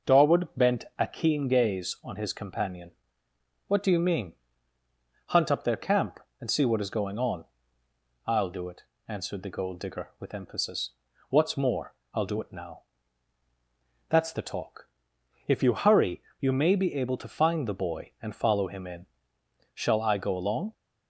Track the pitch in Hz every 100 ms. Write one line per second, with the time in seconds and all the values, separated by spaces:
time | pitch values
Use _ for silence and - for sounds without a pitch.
0 | - 135 151 175 175 - 123 123 - -
1 | - - 160 151 135 127 117 95 87 -
2 | - 98 104 - 101 107 98 90 87 _
3 | _ _ _ _ _ _ _ 196 202 170
4 | 175 160 90 - _ _ _ _ _ _
5 | _ _ _ 170 - 143 - 110 - 202
6 | 107 - _ _ 113 - 131 110 101 110
7 | 101 104 123 87 - _ _ _ _ _
8 | _ _ - 113 95 90 - - _ _
9 | - 104 - 98 95 - 92 90 95 90
10 | 87 _ 101 98 95 - - 92 - _
11 | _ _ _ 139 156 - 135 90 - _
12 | _ 113 98 107 - 87 87 80 _ _
13 | _ _ _ _ _ _ _ _ _ _
14 | _ 160 160 - - 92 - - - _
15 | _ _ _ _ - 135 127 107 208 208
16 | 101 87 _ _ 135 131 160 196 185 143
17 | 127 131 117 - 160 170 117 95 90 80
18 | - _ 110 - 113 104 95 98 90 87
19 | 90 _ _ _ _ _ _ - - 110
20 | 110 101 101 92 95 117 208 _ _ _